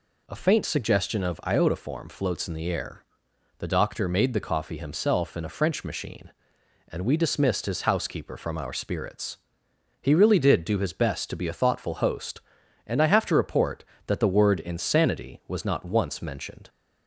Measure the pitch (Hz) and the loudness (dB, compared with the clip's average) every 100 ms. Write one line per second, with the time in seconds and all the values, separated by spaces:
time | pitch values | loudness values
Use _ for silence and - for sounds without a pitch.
0 | _ _ _ - - 214 - 147 113 101 | _ _ _ -2 4 4 2 -2 2 2
1 | - 107 90 85 90 107 170 82 - 62 | 2 -2 -2 -2 0 2 2 0 -4 -10
2 | 55 - 95 85 - 80 85 82 - - | -10 -4 -4 -2 -4 -4 -2 -2 -4 -14
3 | _ _ _ _ _ _ 87 90 104 - | _ _ _ _ _ _ 0 2 2 0
4 | 92 92 131 113 - 80 - 78 76 - | 0 2 2 0 0 -2 -2 -8 -8 -4
5 | 143 110 85 85 80 - 160 - - - | 0 0 0 -6 -8 -2 -2 0 -8 -8
6 | - - - _ _ _ _ _ _ 87 | -10 -12 -18 _ _ _ _ _ _ -4
7 | 98 156 165 - 139 - - 90 - 95 | 0 2 0 2 2 2 -4 -2 0 0
8 | - 85 - - 85 80 67 - - 85 | -2 -8 -10 -8 -6 -4 -6 -8 -6 -6
9 | 67 - - - _ _ _ _ _ _ | -6 -10 -12 -12 _ _ _ _ _ _
10 | - 156 214 202 135 104 82 101 95 - | 2 6 6 6 6 6 4 0 0 0
11 | 113 95 - 82 87 85 127 - 90 80 | 0 0 -6 -4 -4 0 0 0 -6 0
12 | 110 62 - - _ _ _ _ - 123 | 0 -2 -10 -14 _ _ _ _ -4 0
13 | 151 214 - 151 104 147 78 - - _ | 2 2 4 0 2 0 0 -2 -16 _
14 | - 101 104 95 104 98 - 85 - 156 | -4 2 4 6 4 2 -2 -6 0 2
15 | 156 76 64 - - 90 104 85 87 107 | 2 0 -8 -14 -8 -4 -2 -4 0 0
16 | 82 - 82 71 - - - _ _ _ | 0 -4 -8 -8 -10 -14 -20 _ _ _